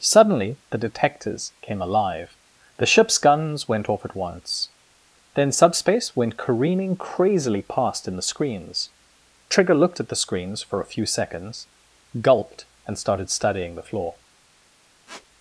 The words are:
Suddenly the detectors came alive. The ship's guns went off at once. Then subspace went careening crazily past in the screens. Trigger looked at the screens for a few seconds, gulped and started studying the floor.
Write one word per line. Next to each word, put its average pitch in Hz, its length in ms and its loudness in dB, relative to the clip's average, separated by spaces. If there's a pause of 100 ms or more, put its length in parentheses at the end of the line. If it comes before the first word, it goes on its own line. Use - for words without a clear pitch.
Suddenly 151 540 4 (140)
the 113 80 -4
detectors - 720 -4 (100)
came 104 180 -6
alive. 90 560 -2 (440)
The 120 80 2
ship's - 320 4
guns 151 480 2
went 107 200 0
off 104 160 -4
at - 120 -12
once. 85 540 -8 (640)
Then 143 160 2
subspace 175 640 2
went 117 240 -2
careening 180 580 0
crazily 165 680 0
past - 440 -4
in 92 80 -6
the 90 80 -8
screens. - 680 -6 (580)
Trigger 180 260 4
looked 175 240 2
at 110 80 -4
the - 80 -8
screens 95 480 -6
for - 160 -6
a 87 100 -6
few 110 160 -4
seconds, 101 640 -6 (540)
gulped 120 440 2 (220)
and 104 100 -6
started 95 320 -2
studying 92 460 -2
the 85 80 -12
floor. 90 360 -8 (1200)